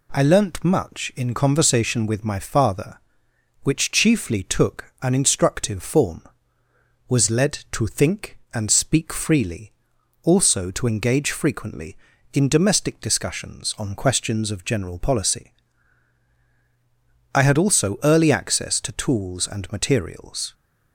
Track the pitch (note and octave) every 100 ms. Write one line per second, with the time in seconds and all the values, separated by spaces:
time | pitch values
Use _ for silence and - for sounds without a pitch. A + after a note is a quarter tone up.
0 | _ - C#3+ F#3 G3+ - E3 F3+ F2 -
1 | - - B2 A2+ C#3 C#3+ D#3+ B2 A2 A#2+
2 | G#2+ G#2+ G#2+ G2 - D3 B2+ F#2+ - -
3 | _ _ _ _ _ _ - C#3 - -
4 | G#3+ A#3 - G#2+ - - A#2 - - _
5 | B2+ C3 C3+ - E3 - - F#2+ - D#3+
6 | G2+ E2 - _ _ _ _ _ _ _
7 | _ B2 - A2+ C#3+ - - - A2 -
8 | D3 G#3 - - _ A#2+ G#2+ - - D#3
9 | - - - D#3 F#2+ E2 G#2+ _ _ _
10 | _ _ E3 F#3+ - - F2+ - A#2+ G#2+
11 | A#2+ C3+ C#3+ - D#3 - A2 - D#2+ -
12 | _ _ _ C#3+ C#3 D#3 G3+ E3+ - -
13 | A2+ - F#2+ - E2+ - - - G2+ G2+
14 | C3+ - - A2 G#2+ G2+ - A2 F#2 F2
15 | - B2 - - - _ _ _ _ _
16 | _ _ _ _ _ _ _ _ _ _
17 | _ _ _ C3+ C#3 C#3 G3 - G2 G2
18 | D3 D#3+ D#3+ A2+ - - - - - -
19 | - A#2 F#2+ F2+ - G2+ F#2 G2+ - C3
20 | D#2+ - - - - _ _ _ _